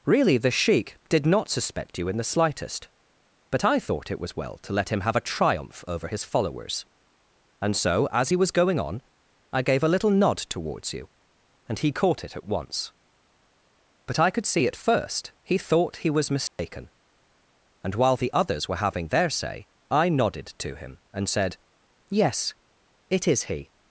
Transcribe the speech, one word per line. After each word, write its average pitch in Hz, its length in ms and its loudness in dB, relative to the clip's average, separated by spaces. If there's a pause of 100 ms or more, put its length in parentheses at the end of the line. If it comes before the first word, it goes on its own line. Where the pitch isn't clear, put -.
Really 196 320 6
the 120 140 2
sheik - 460 2 (120)
did 151 160 2
not 190 240 2
suspect - 480 -4
you 87 100 -2
in 95 100 -2
the 117 60 -2
slightest, - 640 -2 (640)
but - 120 0
I 262 140 2
thought 85 340 -4
it - 80 -4
was - 180 -8
well 64 260 -8
to - 100 -6
let 101 160 0
him 101 120 0
have 104 140 0
a - 120 0
triumph 104 600 -2
over 85 200 -6
his 101 180 -6
followers, 69 640 -2 (760)
and 104 140 0
so 98 360 2
as 127 180 0
he 180 100 0
was 180 140 2
going 175 280 2
on 87 220 -4 (520)
I 131 100 0
gave 135 200 2
a 160 60 4
little 190 220 2
nod 196 260 4
towards 78 560 -8
you 67 160 -10 (600)
and 110 100 -4
he 151 120 2
caught - 320 0
it - 140 -12
at - 100 -12
once; - 460 -6 (1120)
but 127 120 -2
I 170 120 4
could 220 140 -4
see 139 220 2
at - 100 -2
first - 560 -2 (100)
he 185 140 0
thought - 480 0
he 160 60 2
was 147 200 0
mistaken, - 580 -4 (960)
and 98 120 -2
while 127 200 4
the 123 180 -2
others 127 360 -2
were 90 140 -2
having 87 260 -2
their 160 220 2
say - 360 -8 (220)
I 160 220 4
nodded 113 480 0
to 67 160 -6
him 65 240 -14 (120)
and 98 180 -4
said, 95 280 0 (540)
'Yes 196 420 0 (560)
it 185 180 0
is 135 180 2
he.'" 73 260 -6 (200)